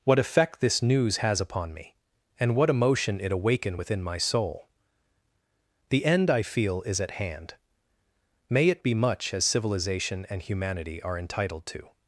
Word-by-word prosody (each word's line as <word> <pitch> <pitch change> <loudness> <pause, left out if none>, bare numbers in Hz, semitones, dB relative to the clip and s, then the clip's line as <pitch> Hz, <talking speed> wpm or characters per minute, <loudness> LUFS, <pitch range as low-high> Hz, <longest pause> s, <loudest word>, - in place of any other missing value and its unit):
What 135 0 +6
effect 165 +4 +2
this 125 -3 +3
news 120 -4 +3
has 105 -3 +1
upon 90 -3 -5
me, 80 +1 -17 0.4
and 120 -1 +2
what 155 +4 +5
emotion 120 -6 +2
it 95 0 -4
awaken 100 0 0
within 95 +3 -4
my 85 -1 -6
soul! 85 - -1 1.2
The 135 +2 +1
end, 175 +2 +4
I 120 -8 +3
feel, 100 -3 -2
is 100 -1 -2
at - - -4
hand. 85 -5 -8 0.9
May 140 +8 +5
it 180 - +1
be 125 -3 +1
much 115 -3 0
as 95 - +2
civilization 95 -4 0
and 100 -2 -7
humanity 85 -3 -6
are 90 0 -5
entitled 85 -2 -5
to. - - -11
100 Hz, 165 wpm, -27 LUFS, 90-125 Hz, 1.2 s, What